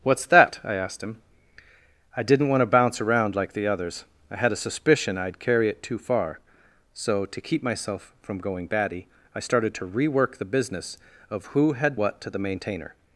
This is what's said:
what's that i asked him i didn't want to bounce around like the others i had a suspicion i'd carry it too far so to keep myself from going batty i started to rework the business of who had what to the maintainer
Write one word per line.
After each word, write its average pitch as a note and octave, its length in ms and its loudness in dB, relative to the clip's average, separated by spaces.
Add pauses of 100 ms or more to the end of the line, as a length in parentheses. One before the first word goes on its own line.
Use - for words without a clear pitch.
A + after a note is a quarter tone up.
what's C3 220 2
that - 380 6
i A2 100 -4
asked F#2+ 300 -4
him A2 180 -10 (960)
i B2 60 -4
didn't C#3 260 4
want C3+ 120 4
to B2 40 6
bounce B2 340 4
around A2 360 2
like G2 180 -2
the G#2 140 -2
others F2+ 380 -4 (240)
i G#2+ 60 -10
had A2 160 0
a G#2 60 -4
suspicion - 600 0
i'd F#2 220 -6
carry A#2 300 2
it - 120 -6
too - 160 -6
far F#2+ 420 -2 (540)
so G2+ 320 -2
to - 140 -12
keep D3+ 240 -4
myself G#2+ 580 -6
from G2 180 -8
going F2+ 280 -6
batty F#2+ 400 -2 (260)
i - 60 -8
started A2 360 0
to F#2+ 120 -8
rework C3 500 0
the G#2 80 -8
business G2 520 -4 (320)
of G#2+ 180 -8
who D3 280 2
had C#3 220 -2
what G#2 260 -2
to - 80 -10
the G2 100 -6
maintainer F#2+ 560 -6 (220)